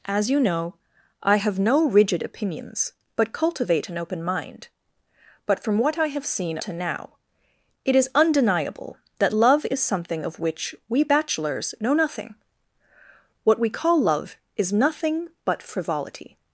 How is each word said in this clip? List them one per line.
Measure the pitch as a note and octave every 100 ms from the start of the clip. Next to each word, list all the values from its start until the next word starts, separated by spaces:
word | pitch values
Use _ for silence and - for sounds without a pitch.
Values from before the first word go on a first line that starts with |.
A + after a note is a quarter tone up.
As | - G3+ G#3
you | C#4+
know, | A#3 E3 E3+ - _ _ _ _
I | - G3+
have | G3+ F#3+
no | G3+ C#4+ D#4
rigid | G3+ G#3 F3
opinions, | - - G3+ D#3 - - - _ _
but | - A3
cultivate | - E4 E4+ F#3+ D#3+ -
an | E3+
open | E3+ E3
mind; | E3+ F#3 - - - _ _ _ _ _ _ _
but | - G3
from | - G#3
what | C4+ D#4
I | D#4
have | C#4
seen | - - F3 D#3+
to | -
now, | E3+ F3 - - _ _ _ _ _ _ _
it | -
is | C4 C4
undeniable | D4 D#4+ D4 A3+ F3 C#3+ - - - _ _
that | G3+
love | G#3+ A#3 D4 -
is | C4+
something | - F#3 E3+ D#3+
of | D3 -
which | E3 - - - _
we | B3+
bachelors | D4+ D4 D#4 - D3+ B2+ - -
know | G#3+
nothing | D4 D#4+ - - - _ _ _ _ _ _ - _ _ _
what | - A3
we | A3+
call | A3+ E4+ E4+
love | F#3+ D3+ - - _ -
is | F3+
nothing | G3+ C#4+ - D#4 D#4+ E4+ _
but | - E3
frivolity. | - G#3 E3+ D3+ - - - _ _